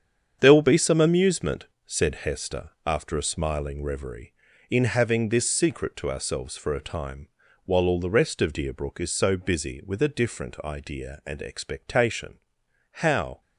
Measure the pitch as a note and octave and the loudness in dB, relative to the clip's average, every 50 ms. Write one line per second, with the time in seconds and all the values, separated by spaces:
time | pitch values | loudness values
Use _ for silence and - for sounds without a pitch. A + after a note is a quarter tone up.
0 | _ _ _ _ _ _ _ _ - C3+ D3+ D3+ D3+ C3 C3+ E3 - - E3 D#3+ | _ _ _ _ _ _ _ _ 10 10 10 10 10 6 4 4 4 2 4 4
1 | D#3 E3 E3+ F3+ F#3+ G3 E3 - - D2+ A#1+ - - _ _ _ _ _ - - | 4 4 4 4 4 2 2 0 -2 -4 -4 -4 -8 _ _ _ _ _ -2 0
2 | F#2 D2+ C#2+ - - D2+ C#2 - - - C#2+ B1 - - _ _ _ - D#2+ D2+ | 0 0 0 -2 -4 -6 -4 -4 -8 -10 -10 -10 -10 -14 _ _ _ -2 -2 -2
3 | - - E2 D2 - - - - D#2+ D#2 D2+ D2 C#2+ C#2+ C#2+ D2 D2 C#2+ C#2 C#2 | -4 -4 -4 -4 -4 -4 -4 -2 -2 -2 -2 -2 -4 -6 -6 -6 -4 -4 -6 -6
4 | C#2 B1+ A#1 A#1 - - _ _ _ _ _ _ _ _ A#2+ B2 B2+ A2+ G2+ B2 | -8 -12 -12 -14 -16 -20 _ _ _ _ _ _ _ _ 2 2 2 2 2 2
5 | A#2+ A2 A#2 A2+ A#2 G#2+ A2 A#2+ - - - - E3+ E3 - - - - _ - | 2 2 2 0 2 2 0 0 0 0 0 2 0 0 0 -2 -8 -8 _ -6
6 | - C#2+ C2+ C2+ - - - C2 B1+ - - - - D2+ D2 C#2 - - - E2+ | -6 -6 -4 -4 -6 -6 -6 -6 -6 -10 -14 -8 -4 -4 -4 -4 -6 -8 -8 -6
7 | C#2+ C2+ C2+ C#2 D2 _ _ _ _ _ _ _ _ - F2+ F2+ F2+ F2+ F2+ F2 | -6 -8 -10 -14 -18 _ _ _ _ _ _ _ _ 0 2 4 4 4 2 0
8 | F2+ F2+ G2 B2 D#3 - - - G#2+ E2 D2+ D#2+ C#2+ C2+ B1 - C#2+ C#2 _ - | -2 2 2 2 2 0 0 -2 -2 -2 -2 -4 -6 -6 -6 -8 -8 -8 _ -8
9 | F2 - - - A2 G2 G2 F#2 - - F2+ D2+ - C2+ B1+ C#2 - - G2 G#2 | -8 -6 -2 0 0 0 0 0 0 -2 -2 -2 -2 -8 -10 -10 -8 -8 -2 -2
10 | D3 C#3+ - - A#2+ A2+ - - C#2+ B1 - - - D2+ D2+ C#2+ C#2 - D2 C2+ | -2 -2 0 -2 -4 -4 -4 -10 -12 -12 -10 -10 -10 -8 -8 -8 -10 -10 -10 -8
11 | B1+ C2 C2 - _ D2 D2 C#2 - - - - - - D2 - _ - - B2+ | -8 -10 -12 -12 _ -12 -10 -10 -10 -12 -12 -14 -10 -10 -10 -10 _ -2 2 2
12 | A#2+ A2+ - - - - - _ _ _ _ _ _ _ _ _ _ _ _ - | 2 2 0 -6 -12 -14 -18 _ _ _ _ _ _ _ _ _ _ _ _ -2
13 | - D#3+ C#3+ A2 D2+ B1+ B1+ _ _ _ _ | 0 2 2 2 -2 -4 -10 _ _ _ _